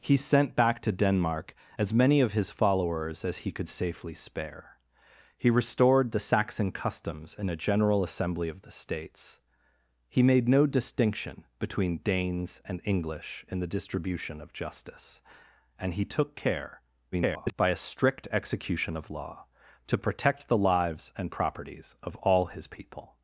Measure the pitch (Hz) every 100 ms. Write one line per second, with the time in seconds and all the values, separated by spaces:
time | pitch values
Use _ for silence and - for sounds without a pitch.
0 | - 139 - 143 139 - 117 117 117 95
1 | 98 98 85 80 - _ - - 101 110
2 | 127 147 120 104 95 - 104 95 87 82
3 | 80 80 92 85 95 - 87 - 90 -
4 | 85 80 - - 78 - - _ _ _
5 | _ _ _ _ 123 120 - - 127 135
6 | 127 107 - 110 107 - 98 - 98 -
7 | - 76 78 - 98 82 - 104 107 104
8 | 95 - 90 85 82 87 - - - 80
9 | 82 - - - _ _ _ _ _ _
10 | _ - 127 131 117 135 147 135 - -
11 | 110 98 - 67 - _ - - 92 85
12 | - 92 92 90 90 - - 90 - 95
13 | 80 78 - - - 92 87 98 - 95
14 | 90 87 - 76 76 - 80 - - -
15 | - - _ - _ _ _ _ 95 87
16 | 98 - 147 - 131 78 69 - _ _
17 | _ 90 85 - - - 90 90 - -
18 | 127 - - 107 - 110 - 85 - 78
19 | - 76 76 - - _ - _ - 107
20 | 110 - 143 - - 113 98 90 87 82
21 | - - 90 - 80 - 82 - - -
22 | - 78 98 92 87 85 - - - -
23 | - _